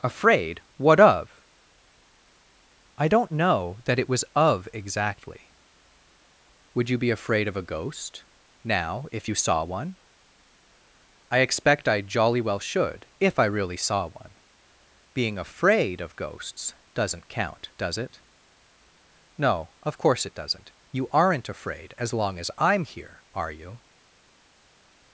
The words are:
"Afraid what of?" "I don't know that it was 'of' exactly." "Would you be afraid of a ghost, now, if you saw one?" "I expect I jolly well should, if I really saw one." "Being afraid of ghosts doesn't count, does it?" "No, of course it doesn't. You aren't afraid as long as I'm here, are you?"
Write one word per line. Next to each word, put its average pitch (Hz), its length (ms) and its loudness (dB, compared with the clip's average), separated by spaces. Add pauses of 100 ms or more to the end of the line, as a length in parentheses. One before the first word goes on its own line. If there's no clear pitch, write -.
"Afraid 120 580 2 (160)
what 151 220 6
of?" 117 400 6 (1600)
"I 147 100 0
don't 220 240 4
know 139 520 2
that 127 160 2
it 117 100 -2
was 127 140 0 (120)
'of' 131 380 4
exactly." 104 760 -6 (1200)
"Would 120 160 0
you 123 80 0
be 120 140 0
afraid 107 360 0
of 98 80 -6
a 98 60 -2
ghost, 87 640 -10 (380)
now, 101 480 -2
if 113 180 -8
you 107 80 -2
saw 82 300 0
one?" 113 320 -8 (1300)
"I 123 100 4
expect 139 500 2
I 107 100 2
jolly 113 400 2
well 104 200 -2
should, 98 480 -4 (120)
if - 180 2
I 123 80 6
really 101 300 -2
saw 95 320 -2
one." - 280 -18 (800)
"Being 113 240 -2
afraid 131 640 0
of 85 160 -10
ghosts - 600 -10 (180)
doesn't 98 340 -4
count, - 500 -8
does 92 200 -4
it?" - 240 -10 (1160)
"No, 101 340 0 (120)
of 151 140 -6
course - 280 2
it 95 100 -12
doesn't. - 360 -8 (220)
You 131 160 -4
aren't 160 400 2
afraid 80 480 -10
as 120 160 -4
long 101 260 -2
as 85 200 -8
I'm 180 260 2
here, - 380 -16 (100)
are 82 180 -6
you?" 82 300 -16 (1300)